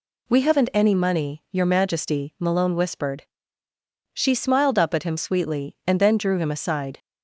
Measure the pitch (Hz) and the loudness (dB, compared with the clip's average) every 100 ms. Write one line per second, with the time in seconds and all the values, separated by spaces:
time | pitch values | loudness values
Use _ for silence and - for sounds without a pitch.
0 | _ _ _ 254 277 302 240 208 208 190 | _ _ _ 2 4 2 2 2 4 4
1 | 180 175 143 147 _ 185 180 185 190 160 | 2 0 -2 -8 _ -2 2 2 0 -2
2 | - 147 139 _ 170 175 180 170 175 - | -2 -4 -4 _ -2 0 0 0 -2 -4
3 | 139 147 _ _ _ _ _ _ _ _ | -6 -6 _ _ _ _ _ _ _ _
4 | _ - - 254 - 262 285 220 165 156 | _ -4 -2 0 0 2 2 2 0 0
5 | 175 160 - 185 156 151 139 _ - 185 | -2 -6 -2 -2 -2 -4 -6 _ -2 2
6 | 202 220 190 185 160 147 - 151 139 127 | 2 2 0 -2 -2 -4 -4 -4 -6 -10
7 | _ _ | _ _